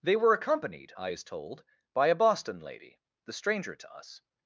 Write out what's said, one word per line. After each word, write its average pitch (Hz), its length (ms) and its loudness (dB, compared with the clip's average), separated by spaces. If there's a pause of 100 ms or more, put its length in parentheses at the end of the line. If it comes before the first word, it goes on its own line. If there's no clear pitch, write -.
They 180 120 4
were 220 180 6
accompanied, 185 640 -2
I 92 140 -4
is 85 140 -6
told, 82 420 -10 (280)
by 139 160 4
a 170 60 4
Boston 170 460 0
lady, 64 380 -16 (260)
the 113 80 -12
stranger 180 420 -6
to - 180 -18
us. - 280 -18 (240)